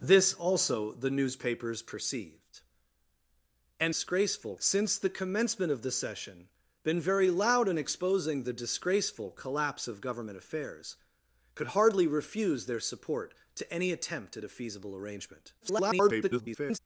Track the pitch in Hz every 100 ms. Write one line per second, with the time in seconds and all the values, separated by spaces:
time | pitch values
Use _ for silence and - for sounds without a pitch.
0 | 127 190 185 - 170 185 - 117 107 117
1 | 131 139 135 - 123 117 120 113 - 104
2 | - 131 85 - _ - _ _ _ _
3 | _ _ _ _ _ _ _ _ 165 160
4 | - 180 202 - 113 92 - 196 208 -
5 | 190 - 185 202 233 - 175 131 127 -
6 | 123 104 - 90 90 _ _ _ 151 170
7 | 156 196 190 175 214 247 208 165 139 -
8 | 180 196 156 143 123 120 120 - 175 202
9 | - - 98 - 131 143 147 - - 101
10 | 127 117 110 95 - 156 127 78 - -
11 | _ _ _ _ _ - 139 196 220 196
12 | 165 147 - 208 208 131 127 117 - 120
13 | - 139 90 - _ - - 170 180 165
14 | - 156 104 113 104 - 120 101 101 95
15 | 104 104 - 80 - _ - 208 202 220
16 | 202 110 196 120 113 110 143 226